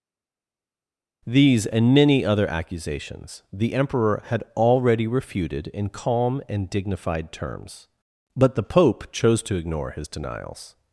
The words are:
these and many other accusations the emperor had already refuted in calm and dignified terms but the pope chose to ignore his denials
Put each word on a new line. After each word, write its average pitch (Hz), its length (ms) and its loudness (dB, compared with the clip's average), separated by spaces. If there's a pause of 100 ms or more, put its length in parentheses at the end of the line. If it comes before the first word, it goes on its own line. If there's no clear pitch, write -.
(1300)
these 123 400 4
and 113 280 4
many 143 320 6
other 104 200 2
accusations - 1040 -8
the 107 240 -4
emperor 120 520 0
had 110 180 -4 (140)
already 117 500 4
refuted 87 600 -4
in 101 200 -6
calm 123 600 -2
and 98 200 -4
dignified 90 640 -4
terms - 560 -12 (480)
but 127 200 2
the 110 80 -2
pope - 460 2
chose 117 340 2
to 101 120 -4
ignore 78 360 -6
his 90 160 -12
denials 55 680 -12 (160)